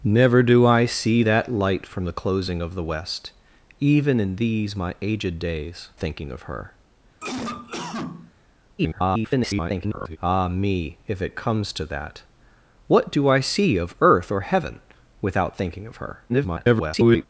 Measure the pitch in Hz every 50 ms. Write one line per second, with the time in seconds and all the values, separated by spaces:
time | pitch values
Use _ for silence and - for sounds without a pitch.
0 | - 104 104 117 127 127 120 127 123 120 120 123 120 120 117 117 117 117 - -
1 | - 113 113 117 113 107 107 113 - - 123 104 95 95 95 90 - - - 95
2 | 90 85 85 - - 101 95 98 90 92 90 85 85 82 90 92 82 80 80 78
3 | 80 - - - - - _ _ _ _ _ _ _ _ - _ 143 143 147 147
4 | 139 147 131 117 101 95 92 101 117 117 110 107 107 101 101 98 87 87 - -
5 | 98 101 110 104 104 92 85 80 85 85 82 78 76 85 85 - - - _ -
6 | 92 80 73 - 82 69 60 - - - 64 52 52 - _ _ _ _ _ _
7 | _ _ _ _ 1077 1077 - - 1077 1077 1077 1077 1077 1077 - - - - - 220
8 | - - - - - - _ _ _ _ _ _ _ _ _ - - - - -
9 | 92 95 95 110 110 - - 131 113 - 101 101 85 76 95 87 - 104 - -
10 | - - 80 - - 87 92 95 92 87 90 92 98 101 95 90 82 71 - _
11 | _ - 104 90 90 82 - - - 120 110 110 101 - - - 82 76 76 71
12 | 73 73 - - - _ _ _ _ _ _ _ _ _ _ _ _ - 160 214
13 | - - - 151 139 139 131 135 135 - - - 208 180 110 85 85 87 - -
14 | 160 175 131 90 87 - 104 98 95 - 185 190 151 67 - - _ _ - _
15 | _ _ _ - - 95 - 98 90 - - - 101 87 - 92 104 113 113 -
16 | - 50 - - _ _ 120 135 143 87 82 - - 120 120 110 82 76 78 -
17 | 117 117 117 85 -